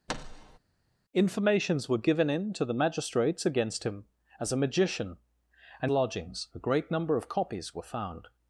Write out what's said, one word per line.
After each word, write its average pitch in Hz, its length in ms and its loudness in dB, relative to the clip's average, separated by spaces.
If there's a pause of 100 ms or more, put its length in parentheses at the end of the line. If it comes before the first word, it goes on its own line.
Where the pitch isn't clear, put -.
(1120)
Informations 196 760 2
were 123 100 4
given 156 320 2
in 185 240 -2
to 151 120 -2
the 120 80 0
magistrates 143 720 0
against 123 380 0
him 101 220 -4 (340)
as 113 120 -4
a 131 60 0
magician; 135 600 0 (640)
and 131 100 0
lodgings 110 640 -2
a - 40 -12
great 135 320 0
number 160 260 0
of 110 120 -4
copies - 460 -4
were - 80 -8
found. 95 460 -8 (220)